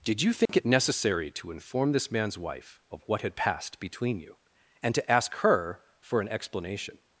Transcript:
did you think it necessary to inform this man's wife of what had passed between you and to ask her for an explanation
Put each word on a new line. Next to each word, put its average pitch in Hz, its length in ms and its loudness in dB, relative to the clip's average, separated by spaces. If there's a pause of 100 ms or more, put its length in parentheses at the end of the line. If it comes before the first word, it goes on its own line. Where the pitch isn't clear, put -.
did 110 200 0
you 226 100 4
think - 240 2
it - 80 2
necessary 113 680 2
to - 180 -10
inform 131 400 -2
this 139 180 0
man's 110 260 -2
wife 76 540 -10
of 82 160 -14
what 107 160 0
had - 140 -4
passed - 440 -2
between 113 400 -4
you - 180 -16 (440)
and 113 140 0
to - 160 0
ask 120 240 4
her 92 480 2 (180)
for 117 200 0
an 101 60 -4
explanation 101 760 -6 (200)